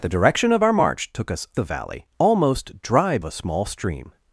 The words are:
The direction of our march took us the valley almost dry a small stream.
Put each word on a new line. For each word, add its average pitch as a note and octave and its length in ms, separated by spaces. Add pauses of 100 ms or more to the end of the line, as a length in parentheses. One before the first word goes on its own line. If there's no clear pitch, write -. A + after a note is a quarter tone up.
The - 80
direction B2 420
of A3 120
our A3+ 100
march G2+ 400
took - 160
us - 240
the A#2+ 100
valley B1 420 (140)
almost E3+ 600
dry D3 420
a D#2+ 60
small F2 360
stream. - 480 (200)